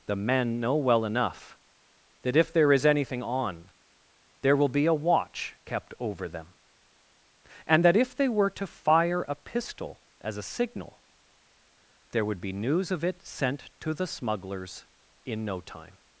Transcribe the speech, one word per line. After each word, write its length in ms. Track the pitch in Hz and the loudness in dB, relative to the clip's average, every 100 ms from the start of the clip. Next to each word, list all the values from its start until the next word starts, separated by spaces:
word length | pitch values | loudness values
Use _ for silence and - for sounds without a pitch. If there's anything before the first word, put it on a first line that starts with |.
The 100 | - | -4
men 440 | 98 107 131 120 117 | -2 0 0 0 -2
know 160 | 120 | 0
well 300 | 151 131 117 | 0 4 2
enough 520 | 110 113 117 - - - _ _ _ _ _ _ | 2 0 -2 -4 -20 -20 _ _ _ _ _ _
that 120 | 127 | 2
if 160 | 143 160 | 2 4
there 200 | 175 147 | 4 6
is 140 | 139 | 6
anything 380 | 147 147 135 123 | 6 2 0 -6
on, 480 | 113 131 113 85 87 _ _ _ _ _ _ _ | -4 -2 -2 -6 -14 _ _ _ _ _ _ _
there 140 | 135 | 2
will 140 | 143 143 | 4 4
be 160 | 139 | 2
a 80 | 156 | 2
watch 640 | 156 160 151 87 - - - | 2 2 2 0 -10 -12 -14
kept 280 | - 110 - - | -6 -6 -6 -8
over 280 | 117 92 90 | -6 -4 -6
them, 280 | 82 80 _ _ _ _ _ _ _ _ _ - - - | -8 -12 _ _ _ _ _ _ _ _ _ -20 -18 2
and 180 | 160 | 6
that 120 | 170 185 | 6 6
if 180 | 254 | 2
they 120 | - 269 | 0 0
were 220 | 214 196 | 2 0
to 180 | - 196 | -2 -10
fire 560 | - - 160 170 180 - | -4 2 4 2 -2 -4
a 80 | |
pistol 680 | 147 - 240 - - 73 - _ _ | -8 -6 -6 -6 -10 -12 -12 _ _
as 180 | 107 104 | -8 -8
a 60 | |
signal, 580 | - - 240 - - - _ _ _ _ _ _ _ _ _ _ _ | -8 -4 -4 -4 -12 -16 _ _ _ _ _ _ _ _ _ _ _
there 140 | 117 | -2
would 160 | 107 98 | -2 -4
be 120 | 98 | -6
news 380 | 95 113 165 180 | -4 -2 -2 -2
of 120 | 170 | -4
it 220 | 170 - | -4 -6
sent 440 | - - 131 143 - _ | -16 -2 -2 -2 -10 _
to 140 | 156 | -8
the 140 | 156 185 | -4 -6
smugglers 760 | - 117 107 95 95 92 - - _ _ _ | -6 -4 -4 -6 -8 -8 -14 -20 _ _ _
in 200 | - 110 | -8 -6
no 160 | 107 95 | -4 -6
time. 360 | - - 82 95 _ _ | -8 -16 -18 -20 _ _